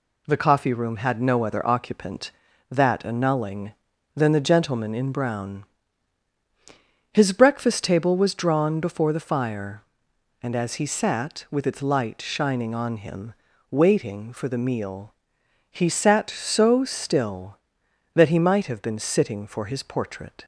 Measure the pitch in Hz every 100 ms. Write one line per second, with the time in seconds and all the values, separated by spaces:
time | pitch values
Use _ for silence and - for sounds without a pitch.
0 | _ _ - 147 160 143 139 120 117 113
1 | 127 113 127 123 110 101 - 120 - -
2 | - 95 - _ _ _ _ 135 135 110
3 | - 117 135 135 101 101 101 _ _ _
4 | _ - 151 156 135 170 156 120 107 113
5 | 135 135 127 107 98 98 98 _ _ _
6 | _ _ _ _ _ _ - - _ _
7 | _ - 196 196 262 285 247 - - 175
8 | 175 180 196 - 175 156 151 160 170 -
9 | 156 160 - 151 120 104 101 107 _ _
10 | _ _ _ _ 120 120 117 - 147 -
11 | 214 117 135 - - 147 139 - 139 139
12 | 113 - - - 143 127 113 117 117 110
13 | 101 95 113 - _ _ _ 135 175 208
14 | 107 101 110 123 135 120 127 120 101 95
15 | 104 _ _ _ _ _ _ - 175 -
16 | 214 208 - - - - 220 247 262 -
17 | - 147 110 95 92 - _ _ _ _
18 | _ 160 156 170 175 202 190 113 117 110
19 | - - 143 104 104 - 104 135 - 143
20 | 101 - - -